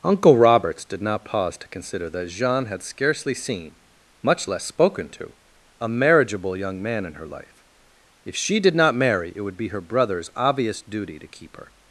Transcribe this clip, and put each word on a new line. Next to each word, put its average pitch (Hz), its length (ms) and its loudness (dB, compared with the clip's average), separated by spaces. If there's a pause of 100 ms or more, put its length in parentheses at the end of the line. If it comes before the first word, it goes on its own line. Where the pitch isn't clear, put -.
Uncle 185 320 8
Roberts 117 480 6
did - 180 -10
not 104 240 -4
pause 92 320 -4
to - 100 -16
consider - 420 -8
that 90 180 -6
Jeanne 123 380 -2
had 101 160 -8
scarcely 139 540 -4
seen, 87 400 -8 (480)
much 156 240 0
less 95 180 -4
spoken 156 440 0
to - 240 -16 (460)
a 117 80 -4
marriageable 113 720 2
young 95 240 -6
man 107 240 -4
in 78 100 -12
her 80 120 -14
life. - 380 -18 (600)
If - 100 -12
she 208 240 0
did 185 160 4
not 160 200 4
marry, 104 400 0
it 101 60 -8
would 98 160 -6
be 110 120 -4
her 98 120 -6
brother's 95 540 -2
obvious 127 460 -2
duty 98 380 -8
to 80 80 -20
keep - 300 -20
her. - 140 -20 (180)